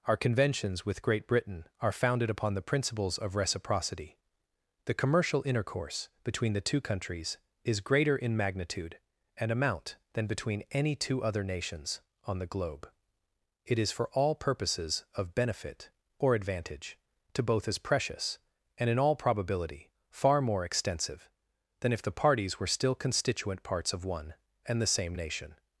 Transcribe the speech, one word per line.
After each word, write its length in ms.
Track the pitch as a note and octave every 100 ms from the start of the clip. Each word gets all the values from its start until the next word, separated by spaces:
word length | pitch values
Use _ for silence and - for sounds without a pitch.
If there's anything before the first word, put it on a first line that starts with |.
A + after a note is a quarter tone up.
Our 120 | - G#2+
conventions 640 | C3+ A#2 C#3+ C3+ G2+ F2+
with 200 | G#2 F#2+
Great 240 | - G#2+ -
Britain 380 | A#2+ - F2 - _
are 120 | A2
founded 400 | - B2+ B2 A2+
upon 240 | G#2+ G#2+
the 80 | G2
principles 560 | - C#3+ - G#2+ F#2+ -
of 160 | G#2
reciprocity. 800 | G2+ F#2+ F#2+ - G2+ - F2 D2+ _ _ _ _ _ _ _
The 100 | -
commercial 480 | - C3+ E3 E3 C#3+
intercourse 640 | C#3 B2 G2 - D2+ - - _
between 300 | - - A2+
the 140 | G2+ -
two 140 | C#3+
countries 560 | - G2 - E2+ D#2+ - _ _
is 180 | - G#2
greater 340 | - C#3 D3+
in 200 | C#3 A#2+
magnitude 640 | A2 G2 F#2 F2 - E2 - _ _ _ -
and 140 | A2+
amount 460 | A#2 C#3 F2 - - _
than 120 | -
between 380 | G#2+ G#2+ A2+ G#2 -
any 240 | C#3 D3+
two 280 | D3 - C3
other 200 | A2+ G#2
nations 580 | F#2+ F2+ - D#2+ D2 - _ _
on 140 | - F#2
the 80 | F2+
globe. 420 | G2 F2 C#2+ - _ _ _ _ _ _ _
It 140 | - A2+
is 140 | G#2+
for 180 | - A#2
all 240 | - C#3+
purposes 720 | D#3 - B2+ F#2 - D#2+ - -
of 220 | - F#2
benefit 560 | - A#2+ - D#2+ - - _ _ _
or 160 | C#3
advantage 640 | A#2 F#2+ F#2 - D2 - - _ _ _
to 80 | -
both 240 | A#2+ A2+ A2+
as 100 | -
precious, 640 | - C#3 - - - - _ _ _ -
and 100 | A#2+
in 80 | A#2+
all 180 | D3
probability 760 | D3 C3 G#2+ F#2+ F#2+ D#2+ D2 - _ _
far 320 | - C#3 C#3+
more 240 | B2+ G2+
extensive, 640 | F2 - G2+ E2+ - D2 - _ _ _ _ _
than 120 | B2
if 80 | A#2
the 100 | -
parties 480 | - D3+ B2 F#2+ -
were 80 | F#2
still 280 | - C3
constituent 680 | C3 C3+ - - A2+ G#2 F#2+
parts 320 | - F2+ -
of 100 | F#2
one 300 | F#2 E2+ D#2 - _ _
and 160 | - A#2
the 60 | A2
same 260 | - F2
nation. 420 | F2 D#2+ - D#2 D#2 _ _